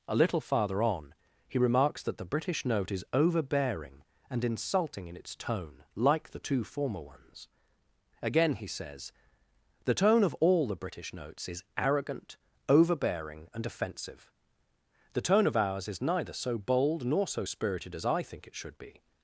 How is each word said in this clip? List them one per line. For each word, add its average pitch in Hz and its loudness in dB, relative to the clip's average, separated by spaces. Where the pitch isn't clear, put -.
A 110 -2
little 160 4
farther 104 0
on 85 -2
he - -2
remarks 123 4
that - -4
"the - -6
British 156 -4
note 104 0
is 95 -4
overbearing 135 0
and 123 -2
insulting 117 -2
in 85 -12
its - -14
tone, 82 -6
like 139 2
the - -10
two 131 -2
former 123 -4
ones." - -18
Again 151 2
he 101 -10
says: 73 -10
"The 123 4
tone 220 4
of 156 2
all 170 4
the 101 -2
British - -10
notes 78 -10
is 85 -8
arrogant, 139 -2
overbearing, 101 4
and 113 -4
offensive. - -8
The 123 0
tone 208 4
of 117 2
ours 98 0
is 101 -6
neither 151 -2
so 120 -4
bold 131 0
nor 170 0
so 107 -4
spirited 95 -4
as 85 -8
I 156 0
think - -14
it - -20
should 76 -12
be. - -16